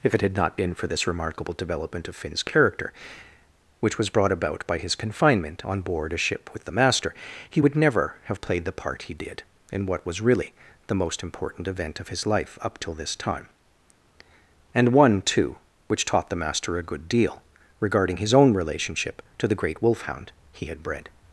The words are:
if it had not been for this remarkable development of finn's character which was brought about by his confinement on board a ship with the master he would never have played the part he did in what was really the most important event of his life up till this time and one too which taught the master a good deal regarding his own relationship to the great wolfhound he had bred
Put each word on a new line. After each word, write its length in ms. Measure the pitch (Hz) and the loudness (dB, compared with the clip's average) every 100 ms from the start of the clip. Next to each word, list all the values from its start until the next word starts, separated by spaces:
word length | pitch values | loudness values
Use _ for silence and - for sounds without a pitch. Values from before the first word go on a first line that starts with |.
if 120 | 117 | 4
it 60 | 101 | 4
had 140 | 101 | 2
not 240 | 98 82 - | 2 0 0
been 180 | 90 | -2
for 120 | 85 87 | -2 -4
this 200 | - - | -2 -2
remarkable 480 | 87 80 - 85 | -2 -4 -4 -8
development 540 | 85 85 78 82 87 - | -6 -4 -4 -4 -8 -10
of 80 | - | -10
finn's 260 | 78 - | -8 -6
character 500 | - 160 120 - - - - - - _ _ _ _ _ | 0 4 4 2 -12 -12 -18 -18 -20 _ _ _ _ _
which 180 | 110 - | -2 0
was 120 | 104 | 0
brought 220 | 113 98 | 2 2
about 340 | 92 85 76 - | 2 -2 -4 -4
by 100 | 82 | -6
his 200 | 87 - | -4 -6
confinement 680 | 110 - 151 113 78 85 | -6 4 4 4 0 -8
on 200 | 110 98 | -4 -4
board 320 | 92 82 78 | -2 -4 -4
a 40 | 82 | -2
ship 300 | - - - | -2 -4 -8
with 100 | - | -14
the 80 | - | -6
master 420 | 90 131 - - - - - - | 2 4 2 -4 -8 -16 -16 -2
he 100 | 165 | 2
would 160 | 143 | 4
never 400 | 151 156 107 76 - - | 6 4 4 0 -6 -8
have 140 | 101 | -8
played 260 | - 90 85 | -2 -2 -2
the 60 | |
part 320 | - 80 67 | -6 -8 -8
he 120 | - 78 | -10 -10
did 260 | 87 - - _ _ | -10 -12 -18 _ _
in 160 | 98 95 | -6 -2
what 180 | 87 90 | -4 -4
was 160 | 87 | 0
really 320 | 113 117 - _ - _ - | 4 4 0 _ -20 _ -4
the 80 | |
most 300 | 98 85 - | 0 0 -2
important 440 | 87 - - - 90 | -10 -8 -8 -6 -8
event 320 | 92 80 - | -6 -6 -8
of 100 | 95 | -10
his 180 | - 107 | -6 0
life 320 | 104 76 - | 0 -2 -8
up 160 | 113 - | -8 -6
till 160 | - | -10
this 220 | 78 73 - | -8 -8 -6
time 320 | - 80 - _ _ _ _ _ _ _ - _ _ _ _ 120 | -6 -6 -10 _ _ _ _ _ _ _ -20 _ _ _ _ 2
and 180 | 123 | 6
one 280 | 131 139 101 | 8 8 6
too 360 | - - 65 - _ _ _ | 2 0 0 -4 _ _ _
which 180 | - - | -2 2
taught 240 | 92 - | 0 0
the 60 | 87 | -4
master 420 | 78 73 - 87 | -4 -4 -4 -6
a 60 | |
good 240 | 82 80 82 | -4 -10 0
deal 340 | 120 104 - _ _ _ _ | 2 2 -2 _ _ _ _
regarding 380 | 104 98 92 90 | 0 2 2 0
his 160 | 107 | 4
own 200 | 131 135 | 8 8
relationship 680 | 98 80 80 - 82 - - - - | 6 0 -4 -4 -4 -6 -8 -20 -4
to 80 | 104 | -2
the 80 | 101 | 0
great 260 | 82 80 | -2 2
wolfhound 500 | 117 113 - 64 - _ _ | 2 2 -4 -10 -12 _ _
he 160 | - 78 | -12 -10
had 160 | 78 | -8
bred 260 | 78 73 - _ _ | -6 -8 -10 _ _